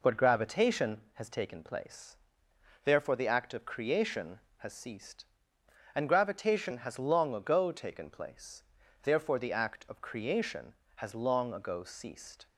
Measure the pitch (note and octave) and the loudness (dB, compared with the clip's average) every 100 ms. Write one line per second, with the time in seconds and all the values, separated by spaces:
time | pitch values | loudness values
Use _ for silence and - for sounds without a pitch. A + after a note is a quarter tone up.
0 | B2+ A2+ B2+ A#2 A2 - A#3+ A3+ A#2 G#2+ | 2 6 6 6 2 4 4 4 0 -2
1 | - - A2+ - G2+ E2 - - - - | -12 -12 -6 -4 -4 -6 -8 -8 -8 -16
2 | - - _ _ _ _ _ - - D3 | -20 -20 _ _ _ _ _ -4 4 4
3 | D3 B2 A#2+ A#2+ - A#2+ - - A2+ F3+ | 4 0 2 0 0 -12 -8 -6 0 0
4 | A3 A2+ E2 F#2 _ _ G#2+ - B2 G2+ | 0 -2 -6 -12 _ _ -14 -12 -12 -12
5 | - - - _ _ _ _ _ - C#3+ | -16 -20 -20 _ _ _ _ _ -8 -4
6 | D3 F3 G#3 G3 G#3+ G#3+ - B2 B2 B2+ | 4 4 4 2 2 2 0 -6 -8 -4
7 | C3+ E3 D#3 A2 F#2+ E3+ F3+ - G#2 - | 2 4 2 -2 2 2 2 -2 -8 -8
8 | D2+ - - - - - _ _ _ _ | -14 -10 -12 -12 -18 -18 _ _ _ _
9 | C#3 D#3 D3+ B2+ B2 A2+ A#2 - - - | 0 2 2 -2 0 0 0 -4 -16 -14
10 | - A2+ A2 G#3+ G3 - A#1+ _ _ - | -8 -6 -2 0 -2 -6 -12 _ _ -10
11 | G#2 A2+ B2 B2+ B2 A#2 G2+ F2 F2+ - | -10 -4 0 2 0 -6 -6 -6 -8 -12
12 | A2 - - - - | -14 -14 -18 -18 -20